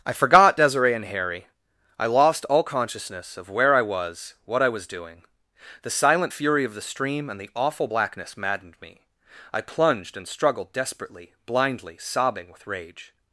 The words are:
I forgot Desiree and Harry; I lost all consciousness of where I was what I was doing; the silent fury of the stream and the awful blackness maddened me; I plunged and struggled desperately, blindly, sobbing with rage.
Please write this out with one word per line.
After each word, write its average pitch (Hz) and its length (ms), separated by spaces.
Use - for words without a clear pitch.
I 123 100
forgot 175 440
Desiree 135 380
and 107 100
Harry; 92 400
I 113 80
lost 143 380
all 151 180
consciousness 113 760
of 95 120
where 127 260
I 127 80
was 90 500
what 127 180
I 127 60
was 104 180
doing; 85 380
the 123 80
silent 175 420
fury 147 320
of 110 120
the 101 60
stream 143 480
and 98 120
the 104 120
awful 139 360
blackness 107 500
maddened 95 460
me; 85 240
I 110 80
plunged 127 560
and 92 100
struggled 117 460
desperately, 104 600
blindly, 120 540
sobbing 107 520
with - 140
rage. 90 480